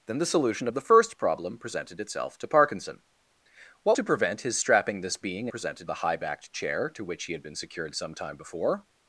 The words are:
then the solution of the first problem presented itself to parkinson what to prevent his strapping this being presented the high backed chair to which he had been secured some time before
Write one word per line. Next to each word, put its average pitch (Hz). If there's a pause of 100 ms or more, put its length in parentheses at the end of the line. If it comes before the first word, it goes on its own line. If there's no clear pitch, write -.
then 113
the 165
solution 131
of 117
the 135
first -
problem 85
presented 85
itself 65
to -
parkinson 143 (800)
what 214
to -
prevent 104
his -
strapping 101
this 92
being 101
presented 82
the 78
high 85
backed 76
chair 85
to 113
which 85
he 85
had 78
been 76
secured 80
some 80
time 73
before 101 (220)